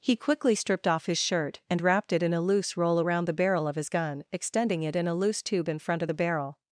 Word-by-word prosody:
He 255 - +3
quickly 275 -1 +2
stripped 195 -2 -1
off 160 -2 +2
his 170 -3 0
shirt 165 -6 0
and 175 -1 +1
wrapped 185 +4 +2
it 170 -1 +2
in 170 0 +2
a 170 - 0
loose 195 +1 +1
roll 170 -1 +2
around 175 +1 +1
the 170 -2 -3
barrel 180 -4 +2
of 145 - -4
his 155 -1 -4
gun, 155 -4 -3
extending 185 +1 -1
it 155 +1 -4
in 175 -1 0
a 170 - -1
loose 205 +4 0
tube 180 -6 -2
in 165 -2 -2
front 170 +2 -3
of 170 - -2
the 165 - -2
barrel. 155 -4 -2
175 Hz, 265 wpm, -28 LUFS, 165-190 Hz, -, He